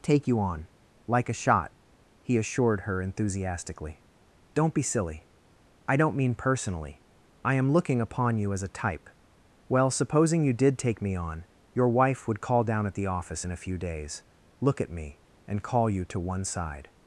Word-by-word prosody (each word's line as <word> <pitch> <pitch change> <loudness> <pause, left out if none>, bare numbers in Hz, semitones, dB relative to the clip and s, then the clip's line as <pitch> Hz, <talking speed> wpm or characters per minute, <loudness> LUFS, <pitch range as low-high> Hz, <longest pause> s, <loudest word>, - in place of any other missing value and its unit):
"Take 145 -3 +3
you 120 -4 +3
on 85 -5 -3 0.4
like 120 +2 +2
a 120 - -1
shot," - - +3 0.5
he 125 -2 +2
assured 110 -1 +2
her 95 -1 -3
enthusiastically. 95 -6 -5 0.5
"Don't 155 +1 +3
be 155 - +2
silly. 85 - -2 0.6
I 135 +2 +4
don't 155 -2 +4
mean 130 -4 +1
personally. 95 - -2 0.4
I 135 +3 +3
am 135 +1 +3
looking 150 -7 +3
upon 115 +1 0
you 100 -1 -1
as 100 0 -3
a 95 - -5
type. - - -5 0.6
Well, 130 0 +4
supposing 155 +4 +4
you 135 -3 +4
did 135 +2 +4
take 115 -6 -1
me 100 -2 -2
on, 85 -1 -7 0.3
your 125 0 +4
wife 130 0 +3
would 110 -2 -1
call 120 +1 +3
down 105 -2 0
at 100 - -4
the 100 0 -3
office 90 -1 -4
in 90 0 -6
a 85 - -10
few 95 -1 -5
days, 80 -4 -7 0.4
look 140 +1 +2
at - - -5
me 80 -4 -11 0.3
and 100 0 -4
call 115 -3 +2
you 95 -3 -2
to 95 - -6
one 95 +2 -4
side. 85 -8 -5
105 Hz, 185 wpm, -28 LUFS, 90-130 Hz, 0.6 s, I